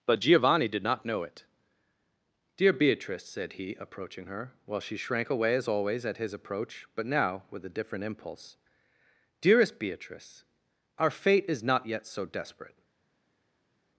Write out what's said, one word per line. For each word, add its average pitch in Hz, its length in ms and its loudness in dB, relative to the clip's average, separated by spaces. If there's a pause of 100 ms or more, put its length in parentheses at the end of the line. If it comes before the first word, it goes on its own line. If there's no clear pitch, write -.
But 113 160 4
Giovanni 135 480 6
did 101 160 -2
not 120 220 0
know 110 180 -2
it. - 220 -14 (1120)
"Dear 190 160 6
Beatrice," 131 520 2
said 90 280 -10
he, 95 220 -8
approaching 95 500 -12
her, 104 280 -10 (120)
while 104 140 -4
she 104 180 -8
shrank 117 320 -4
away 117 260 2
as 131 120 -2
always 107 380 -2
at 104 120 -4
his 110 160 -6
approach, - 640 -8
but 110 100 -4
now 113 440 -2
with 98 140 -12
a 92 60 -10
different 101 340 -6
impulse, 104 540 -12 (840)
"dearest 214 380 4
Beatrice, - 640 -8 (540)
our 156 120 2
fate 196 380 4
is 135 160 -2
not 127 220 0
yet 110 200 -6
so 98 200 -8
desperate. - 540 -12 (1200)